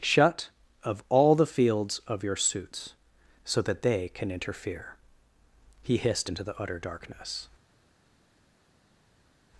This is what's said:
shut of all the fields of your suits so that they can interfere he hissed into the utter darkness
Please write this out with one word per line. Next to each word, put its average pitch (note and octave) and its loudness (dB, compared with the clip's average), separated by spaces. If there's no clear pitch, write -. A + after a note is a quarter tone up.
shut - 4
of G#2+ -4
all D3 8
the D#3 6
fields G#2+ 2
of G#2 -6
your G2 -2
suits - -4
so - 0
that - -2
they G2+ 0
can G2+ -6
interfere - -8
he B2 0
hissed - 0
into F#2+ -6
the G2 -10
utter F2+ -8
darkness - -12